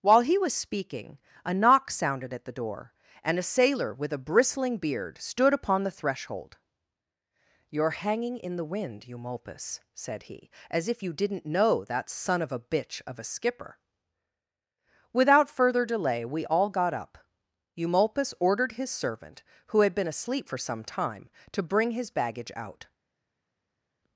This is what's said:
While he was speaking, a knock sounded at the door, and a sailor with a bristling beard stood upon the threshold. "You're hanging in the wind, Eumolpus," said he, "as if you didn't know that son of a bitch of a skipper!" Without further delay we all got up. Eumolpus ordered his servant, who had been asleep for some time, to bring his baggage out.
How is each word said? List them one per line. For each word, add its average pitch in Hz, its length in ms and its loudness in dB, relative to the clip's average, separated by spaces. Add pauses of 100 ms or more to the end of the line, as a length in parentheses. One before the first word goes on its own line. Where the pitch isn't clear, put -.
While 214 200 8
he 294 160 4
was 381 160 0
speaking, - 640 -8 (260)
a 180 80 -2
knock 240 380 4
sounded 135 420 -2
at 123 120 -10
the 127 60 -8
door, 117 420 -8 (300)
and 165 140 2
a 180 160 -4
sailor 247 400 2
with 139 180 -6
a 147 60 -2
bristling 240 600 2
beard 120 420 -6
stood 269 340 2
upon 196 300 0
the 190 140 -6
threshold. - 600 -6 (1120)
"You're 156 320 -2
hanging 233 360 -2
in 180 180 -8
the 170 100 -4
wind, 147 420 -8
Eumolpus," 120 720 -10 (140)
said - 300 -10
he, - 260 -16 (220)
"as 165 160 0
if 233 180 -4
you 180 80 -4
didn't 190 340 -2
know 160 380 2
that 123 260 -4
son 180 320 -2
of 143 120 -4
a 120 80 -6
bitch - 440 -4
of 120 140 -10
a 113 60 -12
skipper!" - 540 -6 (1300)
Without 277 380 6
further 247 360 2
delay 160 380 0
we 139 220 -4
all 185 240 2
got 180 240 0
up. 107 240 -10 (580)
Eumolpus 185 640 2
ordered 202 340 2
his 247 180 -6
servant, 110 520 -6 (240)
who 214 140 4
had 202 120 4
been 190 140 0
asleep 240 420 -4
for - 120 -6
some 113 260 -6
time, 117 460 -6 (240)
to 190 100 -2
bring 214 280 0
his 226 200 -6
baggage 120 460 -4
out. 110 300 -12 (1300)